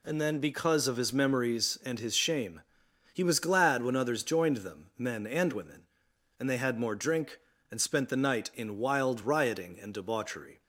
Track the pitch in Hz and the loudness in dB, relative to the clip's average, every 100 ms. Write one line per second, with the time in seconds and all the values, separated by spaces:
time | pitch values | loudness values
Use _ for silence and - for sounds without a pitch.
0 | - 156 151 151 147 139 165 156 131 120 | -4 0 0 0 -2 0 2 4 2 0
1 | 117 131 135 135 120 117 107 - 131 117 | 0 2 2 2 0 0 -2 -4 -6 -6
2 | 113 - - 156 101 82 _ _ _ _ | -2 0 0 0 -4 -10 _ _ _ _
3 | _ - 180 156 165 185 170 123 123 131 | _ 0 2 2 4 6 6 6 2 2
4 | 123 113 - 165 165 123 92 76 80 - | 0 -2 0 2 2 0 -4 -14 -20 -6
5 | 123 113 107 147 180 107 82 - _ _ | -4 -4 -4 0 0 -2 -10 -18 _ _
6 | _ _ _ _ 131 127 131 117 117 101 | _ _ _ _ -4 0 0 0 -2 -2
7 | 139 165 151 - _ _ _ 113 - 147 | 0 0 -2 -10 _ _ _ -4 0 0
8 | 127 135 139 120 - - 110 101 131 139 | 0 0 2 0 -4 -10 -8 -4 0 2
9 | 131 120 104 151 127 98 90 87 101 101 | 0 0 0 2 2 0 -8 -12 -10 -8
10 | 92 110 107 80 73 - | -4 -4 -4 -10 -14 -20